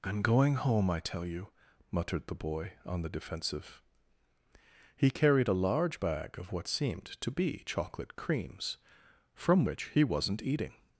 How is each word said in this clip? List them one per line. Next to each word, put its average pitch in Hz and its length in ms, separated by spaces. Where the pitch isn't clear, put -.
"I'm 104 180
going 135 340
home, 110 340
I 85 100
tell 87 260
you!" 87 240
muttered 85 360
the 85 80
boy, 80 380
on 87 160
the 82 80
defensive. 82 720
He 135 140
carried 139 380
a 101 60
large 110 480
bag 80 400
of 92 140
what 85 140
seemed 107 380
to - 260
be - 340
chocolate - 520
creams, - 600
from 175 300
which 73 280
he 151 140
wasn't 95 380
eating. 104 320